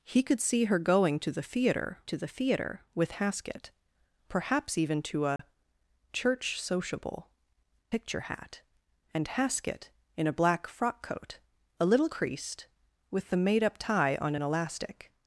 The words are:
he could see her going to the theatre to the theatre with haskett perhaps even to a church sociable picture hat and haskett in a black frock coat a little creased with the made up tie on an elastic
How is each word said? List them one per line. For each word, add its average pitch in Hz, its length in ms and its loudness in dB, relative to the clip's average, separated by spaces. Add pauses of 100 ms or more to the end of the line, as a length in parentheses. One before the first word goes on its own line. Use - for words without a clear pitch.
he 254 200 4
could 262 180 2
see 233 240 2
her 202 140 4
going 170 400 4
to - 120 -2
the 139 120 -4
theatre - 640 0
to - 120 -6
the 151 120 -6
theatre - 540 -2 (120)
with 165 180 2
haskett - 580 -6 (580)
perhaps - 480 0
even 151 260 2
to 147 240 -2
a 143 180 -2 (680)
church - 480 -2
sociable - 720 -6 (600)
picture - 300 -4
hat - 400 -12 (520)
and 156 140 0
haskett - 640 -4 (260)
in 160 100 0
a 151 60 0
black 170 340 2
frock - 340 -4
coat - 380 -10 (400)
a 170 60 4
little 262 240 6
creased - 580 -6 (440)
with 190 180 -4
the 185 80 2
made 202 260 4
up 208 140 0
tie 156 400 2
on 147 180 -2
an 147 80 -2
elastic 156 720 -4 (140)